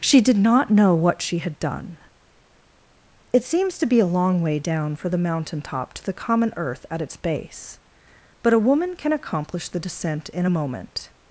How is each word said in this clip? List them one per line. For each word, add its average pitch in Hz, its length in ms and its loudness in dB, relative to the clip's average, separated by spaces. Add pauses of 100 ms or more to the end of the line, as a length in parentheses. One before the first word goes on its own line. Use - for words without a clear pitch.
She - 180 6
did 226 180 4
not 226 340 4
know 202 240 6
what 170 260 2
she - 160 -4
had 165 220 -6
done. 156 380 -6 (1300)
It 240 140 4
seems 370 320 -2
to - 80 -2
be 240 140 2
a 208 60 4
long 180 360 0
way 151 180 -2
down 151 360 -4
for 175 140 -6
the 175 80 -2
mountain 165 440 -4
top - 320 -8
to - 100 -18
the 185 100 -6
common 233 420 -2
earth 139 340 -6
at 165 120 -6
its 151 140 -10
base; - 640 -8 (640)
but 233 120 4
a 233 40 4
woman 302 380 2
can 302 160 -2
accomplish 175 560 -4
the - 100 -6
descent 160 520 -6
in 180 160 -2
a 180 40 2
moment. 143 640 -4 (220)